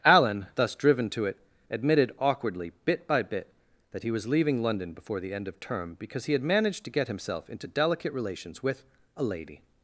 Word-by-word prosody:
Alan, 105 - +8
thus 125 -4 +2
driven 130 -6 +5
to 115 -4 -1
it, 95 - -3 0.3
admitted 140 +2 +4
awkwardly 110 -11 0
bit - - +1
by - - +4
bit - - -6 0.4
that - - -8
he 115 - -1
was 110 -1 -3
leaving 145 -3 +3
London 100 -7 -1
before 85 +3 -6
the 95 +1 -7
end 100 0 -5
of 95 - -9
term 85 -9 -6
because 115 +3 -7
he 150 - +1
had 140 -2 +2
managed 205 +4 +3
to - - -9
get 145 -4 0
himself 100 -5 -6
into - - -10
delicate 160 +2 +1
relations 95 -8 -6
with 135 0 -2 0.3
a 145 - -2
lady. 80 - -5
115 Hz, 200 wpm, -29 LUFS, 95-140 Hz, 0.4 s, Alan